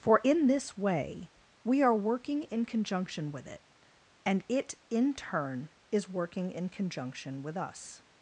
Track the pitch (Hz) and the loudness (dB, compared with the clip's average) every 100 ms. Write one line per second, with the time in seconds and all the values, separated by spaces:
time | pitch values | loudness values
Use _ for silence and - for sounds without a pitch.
0 | 226 214 262 330 269 277 - - 196 165 | 8 6 8 6 6 4 -2 -2 0 0
1 | 139 - 170 _ _ _ 214 269 262 220 | -2 -8 -14 _ _ _ 0 4 6 4
2 | 202 247 - 294 320 226 233 226 208 190 | 2 -2 -2 -4 -2 -4 0 -2 0 -2
3 | 185 - 151 143 - - _ _ _ _ | -2 -4 -6 -6 -12 -16 _ _ _ _
4 | _ _ 196 196 - 254 - - _ 226 | _ _ 0 0 0 -2 -2 -14 _ 2
5 | 269 269 - 170 139 127 151 _ _ 214 | 2 0 -4 -4 -2 -4 -8 _ _ -4
6 | 185 185 170 196 180 - 180 - 185 156 | -2 -4 -4 -4 -6 -4 -6 -4 -4 -4
7 | 127 - 139 135 143 175 160 - - - | -8 -8 -10 -8 -8 -6 -8 -10 -18 -20
8 | _ _ | _ _